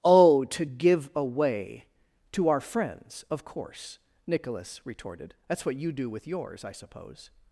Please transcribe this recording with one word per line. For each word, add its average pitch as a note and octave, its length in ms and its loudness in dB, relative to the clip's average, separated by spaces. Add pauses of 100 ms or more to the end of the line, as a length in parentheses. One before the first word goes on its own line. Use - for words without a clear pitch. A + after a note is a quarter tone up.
"Oh, E3+ 420 10
to D3+ 220 -6
give D3 520 0
away A#2+ 720 -4 (460)
to F3 180 0
our C#3+ 100 2
friends, - 720 -8
of D3+ 120 -6
course," - 540 -14 (300)
Nicholas C3 580 -6
retorted. F2+ 480 -14 (140)
"That's - 180 -6
what C3+ 100 -4
you D#3 160 -6
do C3 160 -6
with A2 200 -10
yours, D#3 360 -10
I G2 80 -12
suppose." - 600 -20 (200)